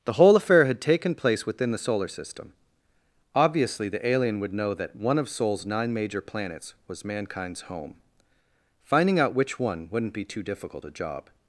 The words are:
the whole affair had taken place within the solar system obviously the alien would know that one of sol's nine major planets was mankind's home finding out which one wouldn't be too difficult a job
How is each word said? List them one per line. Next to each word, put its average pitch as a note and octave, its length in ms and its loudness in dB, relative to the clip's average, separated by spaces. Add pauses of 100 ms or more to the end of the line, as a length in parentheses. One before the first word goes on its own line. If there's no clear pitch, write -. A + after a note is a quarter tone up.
the A#2 80 -2
whole F#3 220 10
affair F3+ 300 6
had C3 160 -2
taken E3 320 2
place A2+ 320 0
within A#2 260 -2
the A2 60 -2
solar G2+ 300 -2
system - 460 -14 (840)
obviously C#3+ 520 2
the G2+ 180 -6
alien A#2+ 340 0
would G2 140 -4
know G#2 200 -2
that F2+ 220 -8
one B2+ 240 0
of C#3 100 -4
sol's G#2 360 -2
nine A2+ 280 -2
major G#2 280 -4
planets F#2+ 520 -10 (140)
was F#2 180 -12
mankind's G2 560 -8
home E2+ 340 -12 (880)
finding F3 360 2
out A#2+ 160 2
which C3 240 0
one F2 320 -2
wouldn't A2 220 -2
be G#2 120 -8
too G#2 180 -10
difficult F2 420 -8
a D2+ 60 -12
job D2 400 -8 (180)